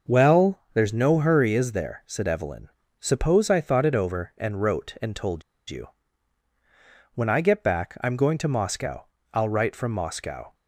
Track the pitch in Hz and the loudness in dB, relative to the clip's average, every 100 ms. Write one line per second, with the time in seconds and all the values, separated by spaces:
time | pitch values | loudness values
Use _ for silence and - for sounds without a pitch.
0 | - 123 139 170 190 190 _ 113 107 113 | 2 4 6 6 4 0 _ -2 0 2
1 | 135 160 151 160 117 110 127 104 67 - | 2 2 4 4 4 0 0 -4 -6 -12
2 | _ - 92 82 73 57 - _ _ _ | _ -6 -2 -2 -6 -12 -18 _ _ _
3 | - 135 156 185 208 185 147 131 151 123 | -4 0 4 2 4 0 2 0 2 0
4 | 92 90 87 _ 110 101 107 78 - - | -2 -4 -8 _ -6 -2 -2 -2 -6 -10
5 | 113 104 101 82 - _ - 65 58 _ | -8 -6 -6 -6 -10 _ -14 -14 -14 _
6 | _ _ _ _ _ _ _ _ - - | _ _ _ _ _ _ _ _ -20 -20
7 | _ - 113 123 170 208 - 85 87 - | _ -4 0 2 2 2 0 -2 -6 -6
8 | 123 123 139 160 156 127 98 - - 65 | -6 0 0 0 -2 -2 -4 -6 -8 -10
9 | _ _ _ 110 110 107 113 - 120 104 | _ _ _ -4 -2 0 -2 -2 -6 -4
10 | 80 - - 65 57 _ | -6 -6 -10 -12 -14 _